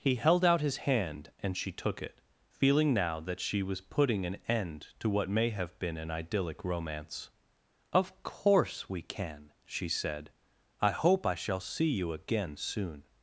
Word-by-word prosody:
He 135 -2 +4
held 165 +9 +5
out 170 -2 +7
his 145 -2 0
hand, 85 - -1
and 95 -2 -3
she - - -2
took - - -3
it, - - -9 0.3
feeling 145 +2 +4
now 85 -9 +1
that 90 +3 -5
she 100 - 0
was 95 -1 -3
putting 110 -2 +2
an 90 +3 -4
end 95 -10 -2
to - - -2
what 100 -2 +1
may 110 +3 +3
have 90 -5 -5
been 85 -3 -3
an 80 0 -6
idyllic 80 +1 -3
romance. 80 -4 -4 0.6
"Of 185 +1 +2
course 200 -4 +3
we 95 -3 -4
can," 75 -5 -8
she - - -4
said. 75 0 -2 0.5
"I 105 - +5
hope 185 - +4
I - - +2
shall 95 -3 -2
see 155 - 0
you 90 - -1
again 85 0 -2
soon." 80 -4 -4
95 Hz, 175 wpm, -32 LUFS, 80-130 Hz, 0.6 s, out